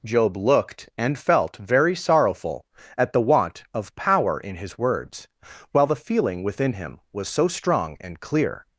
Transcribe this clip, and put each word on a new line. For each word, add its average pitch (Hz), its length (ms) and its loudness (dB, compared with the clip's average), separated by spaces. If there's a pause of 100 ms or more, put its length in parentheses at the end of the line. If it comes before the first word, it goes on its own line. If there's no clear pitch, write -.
Job 110 320 2
looked 107 600 0
and 127 200 -2
felt 127 400 0
very 131 380 2
sorrowful 104 680 0 (320)
at 123 160 0
the 123 80 4
want 113 420 0 (100)
of 107 220 -6
power 127 440 0
in 95 160 -12
his 92 220 -12
words, 110 500 -4 (440)
while 143 140 6
the 143 100 0
feeling 104 480 -2
within 123 300 -2
him 82 260 -10 (120)
was 98 160 -8
so 170 200 0
strong 113 520 -2
and 90 200 -14
clear. 110 460 -4 (120)